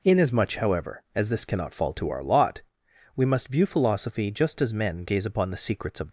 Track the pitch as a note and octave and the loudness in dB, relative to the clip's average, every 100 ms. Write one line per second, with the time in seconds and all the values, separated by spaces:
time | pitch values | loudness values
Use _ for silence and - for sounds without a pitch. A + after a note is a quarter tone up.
0 | F#3+ F#3 D3+ A#2 - - A2 F2 - - | 6 4 4 2 0 0 0 -2 -4 -14
1 | _ - G#2+ A2+ - G2 D2+ - C#2 - | _ -4 -2 -2 -2 -4 -4 -4 -4 -2
2 | D#2+ C2 C#2 C3 A#2+ - - _ _ _ | -4 -4 2 2 2 -2 -20 _ _ _
3 | _ - C3 C3 - C3+ G3 E3 A#2+ G2+ | _ -2 2 2 0 2 2 2 2 0
4 | - - G#2 G#2 D#3 - B2 A2 G#2+ E2+ | -2 -2 -4 0 0 0 -2 0 -2 -4
5 | F2 G2+ G2+ G#2+ F#2 F2+ - G#2+ F2+ - | -2 0 0 -2 -2 -2 -2 -2 -4 -6
6 | D#2 | -8